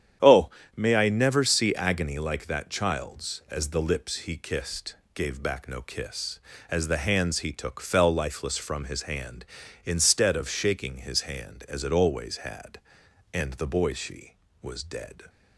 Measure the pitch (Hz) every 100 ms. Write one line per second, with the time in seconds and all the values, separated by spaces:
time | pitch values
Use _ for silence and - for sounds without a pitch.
0 | _ _ 139 110 80 - - - 113 113
1 | 107 107 131 135 131 - 110 - 90 87
2 | 76 71 76 76 - 76 - - 101 73
3 | 55 - - - _ 76 76 82 80 78
4 | - - - 78 - 73 - - - -
5 | _ - 76 67 71 67 - 62 - -
6 | 58 - - - - - - 85 78 78
7 | 76 98 87 82 78 73 - - - 92
8 | 87 82 73 - 69 - - 76 69 67
9 | - 71 62 60 - - - - - 85
10 | - - 104 80 65 - 101 95 69 65
11 | 65 65 - 67 50 57 - 73 71 82
12 | 90 65 57 - - 53 - - _ -
13 | _ _ _ 90 69 65 71 87 80 -
14 | - 50 - _ _ _ 64 62 - 60
15 | 50 - - _ _